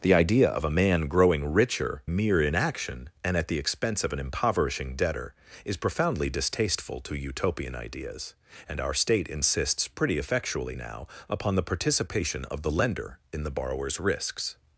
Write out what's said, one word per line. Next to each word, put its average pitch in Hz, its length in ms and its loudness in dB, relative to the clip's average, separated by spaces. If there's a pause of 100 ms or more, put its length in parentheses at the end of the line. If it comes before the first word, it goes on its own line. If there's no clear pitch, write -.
The 92 140 8
idea 90 340 6
of 57 160 -2
a 73 60 2
man 90 340 4
growing 78 480 4
richer 82 540 2
mere 95 320 2
inaction 76 720 -2 (120)
and 90 140 0
at 82 120 0
the 82 100 0
expense 107 460 -2
of 69 100 -2
an 69 60 -4
impoverishing 67 760 0
debtor, 71 380 -2 (320)
is 101 100 -4
profoundly 107 540 0
distasteful - 720 -2
to - 120 -8
Utopian 69 640 -4
ideas, 58 580 -10 (360)
and 71 100 -6
our 69 140 -2
State 104 340 2
insists - 580 0
pretty 120 300 -2
effectually 69 600 -4
now 58 340 -10 (200)
upon 98 280 0
the 90 120 0
participation 95 760 -2
of 73 160 -8
the 76 100 0
lender 78 460 0 (140)
in 76 100 -4
the 76 80 -2
borrower's 67 480 -4
risks. - 600 -4 (200)